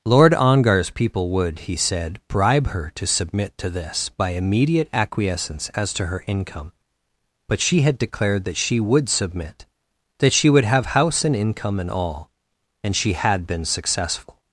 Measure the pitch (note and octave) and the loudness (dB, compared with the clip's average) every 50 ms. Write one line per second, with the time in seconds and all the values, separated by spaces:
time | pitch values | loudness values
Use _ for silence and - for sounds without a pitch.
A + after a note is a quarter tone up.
0 | _ A2 A#2+ C3+ D#3 E3 E3 - C3 B2+ C3 C3+ B2 A2+ G2 F#2+ F2 - - - | _ 4 6 6 8 6 6 4 4 4 4 4 4 4 4 2 2 -2 -2 -2
1 | A#2 A2 - G2 F2+ F2 F#2 F#2+ F2+ E2+ D#2+ D#2 - - F#2 - - - G2 E2+ | -2 -2 0 -4 -4 0 0 0 0 0 -4 -8 -8 -8 -4 -2 -2 -2 -2 -4
2 | E2 D#2+ F2+ - _ _ - G2+ G2 A2 C3 D3 C3+ - - F#2 D#2+ D#2+ _ - | -4 -6 -8 -12 _ _ 0 2 4 4 4 2 0 0 -4 -6 -6 -8 _ -6
3 | G2+ - - - F#2 E2 - G2+ G2+ - _ - - F#2 F2 F2+ E2 E2+ - - | -4 -2 -2 -2 -2 -2 -2 -2 -2 -2 _ -8 -8 -6 -6 -6 -8 -6 -8 -8
4 | - - _ - G2 F2+ F2 F2+ F#2 F#2+ G2+ A2+ C3+ D3+ E3 D#3+ D3+ _ - A#2+ | -8 -8 _ -4 -4 -2 -2 -2 0 2 2 2 2 2 2 0 -2 _ -2 -2
5 | G#2+ - - - G#2 F#2+ F2+ E2+ - - D#2+ D2+ - - - G#2 G#2 F#2+ - - | -2 -2 -2 -2 -2 -2 -2 -4 -6 -8 -8 -10 -10 -8 -4 -4 -4 -4 -4 -6
6 | G2 E2 F#2 F2 - - G2+ G2 F#2 - - E2+ D2 E2+ _ _ _ _ _ _ | -4 -4 -4 -6 -4 -4 -4 -4 -4 -6 -8 -12 -12 -12 _ _ _ _ _ _
7 | _ _ _ _ _ _ _ _ _ - A2 - - - F3 F3+ C#3 D3+ C#3+ - | _ _ _ _ _ _ _ _ _ -4 -4 -2 0 2 2 4 4 2 2 0
8 | A#2 - - - G#2+ G2+ G2+ G2+ F#2+ F#2+ E2+ - - - A#2+ A#2 G#2+ G2+ B2 D3+ | -4 -6 -2 -2 0 0 0 0 -2 -4 -6 -6 -4 -2 0 0 2 2 2 2
9 | C#3+ G#2+ - - G#2 F2+ F2 F2 E2 E2 - _ - _ _ _ _ _ _ _ | 2 0 -2 -2 -2 -4 -4 -6 -8 -8 -12 _ -20 _ _ _ _ _ _ _
10 | _ _ _ _ C#3+ C3 - - - D3+ C#3+ C#3+ A#2+ G#2 C3 C3+ B2 - - C3+ | _ _ _ _ 2 2 4 4 4 6 6 6 4 4 2 0 0 2 2 2
11 | D#3 E3+ - - - D#3 C3+ G#2 G#2 A2 A2 - - G#2 G2+ G2 F2+ F2+ G2+ F#2 | 2 2 0 0 0 0 0 2 0 0 -2 -2 -4 -4 -2 -2 -4 -4 -2 -2
12 | F2+ E2+ C#2+ C2+ - _ _ _ _ _ _ _ _ _ _ _ - G#2 G2 - | -2 -4 -4 -8 -12 _ _ _ _ _ _ _ _ _ _ _ -4 -2 -2 0
13 | - A2 F2+ - - A2+ G2+ F#2+ F2 - F2 E2 D#2+ - - - - - - - | 0 -2 -2 0 0 0 0 0 -2 -4 -4 -4 -4 -4 -6 -6 -4 -4 -4 -4
14 | F2+ E2 - - - - _ _ _ _ | -4 -4 -6 -8 -10 -20 _ _ _ _